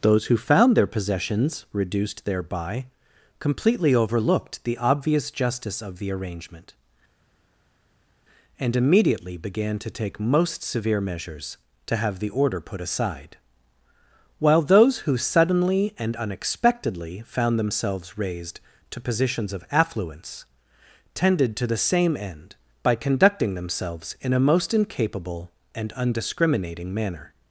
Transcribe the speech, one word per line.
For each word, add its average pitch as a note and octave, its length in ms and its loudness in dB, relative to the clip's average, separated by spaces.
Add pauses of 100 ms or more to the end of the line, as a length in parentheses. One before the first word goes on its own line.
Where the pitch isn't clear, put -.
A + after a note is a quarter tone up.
Those G#2+ 240 4
who A#2+ 120 4
found G3 380 4
their A2 120 4
possessions G#2 840 -2
reduced G2+ 540 -2
thereby F#2 640 -4 (520)
completely D#3+ 560 2
overlooked A#2 680 0
the A#2+ 140 -2
obvious C#3+ 540 0
justice A#2+ 500 -4
of F#2+ 180 -10
the G2 120 -4
arrangement, F2 640 -8 (1900)
and A#2+ 160 -2
immediately B2+ 600 2
began G#2 420 -4
to G#2+ 100 -8
take G#2 300 -6
most C#3+ 440 0
severe G#2+ 380 0
measures - 560 -8 (280)
to A#2+ 100 -2
have G#2 240 -4
the G#2 100 -4
order B2 300 0
put F2+ 220 -8
aside; E2+ 560 -6 (1040)
while D3+ 240 4
those G#3+ 360 6
who C#3 160 0
suddenly F3+ 840 2
and A2+ 160 -2
unexpectedly G#2 1120 -2
found A#2 320 0
themselves G2+ 580 -4
raised F2 420 -6 (300)
to - 100 -10
positions A#2 540 -2
of F#2 180 -8
affluence F#2 720 -2 (680)
tended D#3 420 2
to B2 120 -2
the A2+ 100 0
same F3 400 2
end F2 380 -10 (260)
by B2 140 2
conducting C3+ 580 2
themselves F2 680 -8
in B2+ 120 0
a B2+ 60 2
most D3+ 340 2
incapable F#2+ 800 -2 (240)
and A2 180 -6
undiscriminating A2 1000 -2
manner. F#2+ 440 -6 (140)